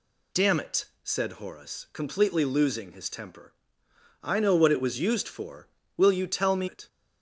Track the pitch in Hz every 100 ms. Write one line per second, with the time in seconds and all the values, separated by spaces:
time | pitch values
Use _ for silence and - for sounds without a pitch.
0 | _ _ _ - 196 180 - - - _
1 | - - 110 90 101 76 71 - - -
2 | 147 190 208 165 139 139 147 113 95 92
3 | - - 101 85 82 _ _ _ _ _
4 | _ _ 135 202 208 175 156 147 127 117
5 | 185 233 - - 90 73 - _ _ -
6 | 196 185 185 - 196 190 185 - - _
7 | _ _